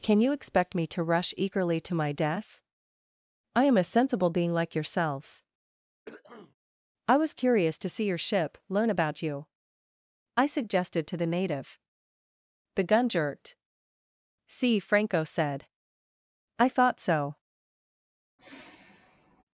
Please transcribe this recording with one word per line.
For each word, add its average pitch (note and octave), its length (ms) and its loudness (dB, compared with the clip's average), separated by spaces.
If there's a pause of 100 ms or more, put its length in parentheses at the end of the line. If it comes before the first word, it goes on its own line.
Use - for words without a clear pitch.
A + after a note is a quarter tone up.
Can G#3 180 4
you B3 120 4
expect F#3+ 420 -2
me E3 140 -2
to - 160 -4
rush E3+ 340 0
eagerly F3+ 440 -2
to - 120 -6
my D#3 180 0
death? D#3 480 -4 (960)
I B3 100 4
am C4+ 120 6
a F3+ 60 4
sensible G3 480 2
being E3+ 200 0
like E3+ 220 -2
yourselves. D3+ 680 -4 (1600)
I B3 80 6
was D#4 180 2
curious G#3 440 2
to F#3+ 100 -6
see G#3+ 160 -4
your F#3 140 0
ship, E3+ 380 -2 (120)
learn G#3 200 2
about F3 320 -2
you. D3+ 260 -6 (880)
I C4 100 4
suggested F#3 600 -2
to F#3 80 -6
the E3 100 -2
native" E3 540 -4 (960)
The F#3+ 80 0
gun A3+ 240 4
jerked. D3+ 480 -4 (920)
"See," A#3+ 320 0
Franco G#3 460 0
said. D3 420 -4 (880)
"I B3 120 4
thought B3+ 320 2
so." D3+ 340 -2 (2250)